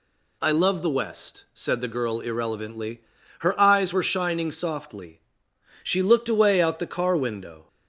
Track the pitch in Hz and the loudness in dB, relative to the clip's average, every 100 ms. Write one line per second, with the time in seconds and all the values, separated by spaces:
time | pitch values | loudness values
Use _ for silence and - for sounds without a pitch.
0 | _ _ _ _ 151 156 185 180 160 131 | _ _ _ _ 0 2 2 0 -2 -2
1 | 95 - - - _ - - 120 120 117 | -2 -8 -12 -14 _ -6 -2 -2 -2 -4
2 | 117 113 120 113 113 107 107 113 110 120 | -2 -4 -4 -4 -4 -4 -8 -6 -8 -8
3 | _ _ _ - 175 196 202 202 185 180 | _ _ _ -2 -2 4 4 6 2 0
4 | - 185 175 165 165 - 170 147 - 104 | 0 0 -2 -2 -2 -2 -2 -4 -8 -14
5 | 87 80 _ _ _ _ _ - - 180 | -14 -18 _ _ _ _ _ -10 -2 0
6 | 185 226 233 214 208 190 165 - 170 - | 4 4 4 4 4 6 2 0 -6 -2
7 | 180 175 127 104 92 80 - _ | 0 0 0 -4 -10 -16 -20 _